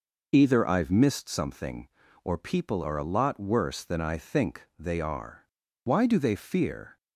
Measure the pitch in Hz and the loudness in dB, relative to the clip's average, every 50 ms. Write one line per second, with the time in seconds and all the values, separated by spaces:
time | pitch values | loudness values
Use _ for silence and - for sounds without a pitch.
0 | _ _ _ _ _ _ - 139 143 123 131 117 - - 90 90 82 71 92 107 | _ _ _ _ _ _ 6 6 6 8 6 2 4 2 2 0 2 2 4 4
1 | 139 143 - - - - - - 78 69 - - - 69 62 60 62 _ _ _ | 4 4 2 -2 -10 -8 -6 -4 -4 -6 -6 -8 -8 -8 -8 -10 -14 _ _ _
2 | _ _ _ _ _ - 85 85 - - - 180 170 - 117 90 76 76 76 73 | _ _ _ _ _ -4 -4 -4 -4 -2 -2 -2 -2 -2 -4 -4 -2 -4 -4 -4
3 | 73 82 90 110 131 143 - - 101 98 110 120 90 69 67 - - _ 87 82 | -4 -2 0 0 0 0 -2 -6 -4 0 0 0 0 -2 -4 -8 -8 _ -4 -4
4 | 82 78 82 82 - - - 156 117 82 - - - _ _ - 78 87 85 85 | -2 -4 -4 -6 -8 -4 -2 0 0 0 -4 -10 -20 _ _ -10 -6 -4 -4 -2
5 | 78 78 73 65 55 57 - - _ _ _ _ _ _ _ _ _ 117 135 190 | -2 -4 -6 -8 -10 -14 -18 -20 _ _ _ _ _ _ _ _ _ -2 2 2
6 | 247 240 233 175 135 120 104 - - - - 185 147 80 62 53 52 - - _ | 2 2 2 2 2 0 -2 -2 -4 -4 -2 -2 -2 -2 -4 -10 -14 -18 -20 _
7 | _ _ _ | _ _ _